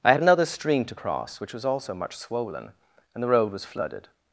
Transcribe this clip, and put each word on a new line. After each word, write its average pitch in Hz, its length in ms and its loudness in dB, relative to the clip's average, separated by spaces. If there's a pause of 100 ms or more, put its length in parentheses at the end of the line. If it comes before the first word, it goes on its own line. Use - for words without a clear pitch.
I 120 100 8
had 143 80 4
another 170 260 6
stream 147 400 0
to 120 100 -10
cross, 71 500 -6
which 107 140 -10
was 117 100 -10
also 135 300 -4
much - 240 -8
swollen, 101 540 -8 (420)
and 120 100 -6
the 120 40 -2
road 113 240 4
was 98 120 -10
flooded. - 440 -8 (240)